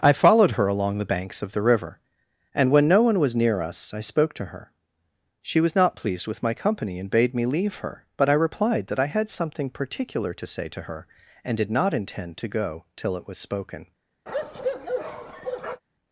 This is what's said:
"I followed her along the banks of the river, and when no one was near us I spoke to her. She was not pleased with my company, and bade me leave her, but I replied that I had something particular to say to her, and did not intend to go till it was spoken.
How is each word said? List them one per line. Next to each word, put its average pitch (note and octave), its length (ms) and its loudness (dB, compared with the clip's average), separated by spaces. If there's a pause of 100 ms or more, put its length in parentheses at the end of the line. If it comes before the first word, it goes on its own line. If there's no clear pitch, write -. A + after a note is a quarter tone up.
"I D3 100 6
followed F#3+ 380 6
her A2 140 2
along G2+ 320 0
the G2+ 140 -2
banks F#2 320 -2
of G2 80 -8
the G#2 100 -2
river, G#2 380 2 (560)
and C3 160 2
when D3 160 6
no F#3+ 160 6
one A3 160 2
was C3 160 2
near A#2 260 2
us E2+ 320 -4
I G#2+ 60 -6
spoke D3+ 360 2
to G2 100 -6
her. - 260 -14 (720)
She - 180 2
was E3 140 0
not F#3 200 4
pleased F#2 320 -4
with A2 160 -6
my A2+ 120 0
company, A2+ 440 -2
and F#2+ 100 -6
bade A#2+ 260 4
me A#2+ 100 0
leave E3 320 -2
her, - 280 -10 (120)
but C#3+ 120 4
I D3 140 4
replied E3 440 0
that G#2+ 120 -2
I C#3 80 0
had G#3+ 220 -2
something D3+ 400 -2
particular C3 640 -4
to - 140 -8
say E2 220 -4
to - 140 -8
her, D#2+ 240 -10 (360)
and A#2+ 120 -2
did G#2+ 140 -2
not D#3 240 2
intend F#2+ 440 -6
to A#2+ 100 -6
go F#2+ 380 -4 (100)
till F#2+ 200 -4
it F2+ 120 -8
was F#2+ 100 -8
spoken. F#2+ 500 -6 (2250)